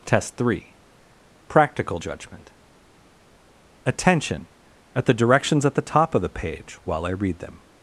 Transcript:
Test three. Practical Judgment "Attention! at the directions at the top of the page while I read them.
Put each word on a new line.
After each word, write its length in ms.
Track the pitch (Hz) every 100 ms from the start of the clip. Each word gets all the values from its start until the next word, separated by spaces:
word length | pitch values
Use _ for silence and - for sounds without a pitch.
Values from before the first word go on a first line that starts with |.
Test 300 | - 110 -
three. 400 | - 120 95 - - _ _ _ _ _ _ _
Practical 520 | 156 147 - - 87
Judgment 560 | 82 69 - - - _ _ _ _ _ _ _ _ _ _ _ _ _
"Attention! 640 | - - 185 170 - 76 - _ _ _ _
at 120 | 131 131
the 60 |
directions 520 | 113 117 135 - 151
at 100 | 135
the 60 | -
top 340 | - 151 160
of 60 | 110
the 80 | 85
page 500 | - 82 73 - -
while 200 | - 80
I 60 | 87
read 300 | 95 98 82
them. 240 | - 80 - _